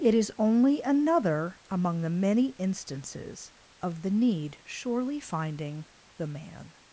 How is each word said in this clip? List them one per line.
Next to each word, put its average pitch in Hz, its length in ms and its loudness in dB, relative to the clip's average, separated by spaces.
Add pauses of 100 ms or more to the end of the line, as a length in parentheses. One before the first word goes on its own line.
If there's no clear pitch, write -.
It 226 140 6
is 220 240 2
only 240 420 6
another 254 880 2
among 175 340 0
the 165 60 -2
many 202 420 2
instances - 1000 -8 (320)
of 170 200 -6
the 190 80 -2
need 196 520 2
surely 254 560 -4
finding 156 680 -6 (320)
the 160 100 -4
man. 147 420 -14 (220)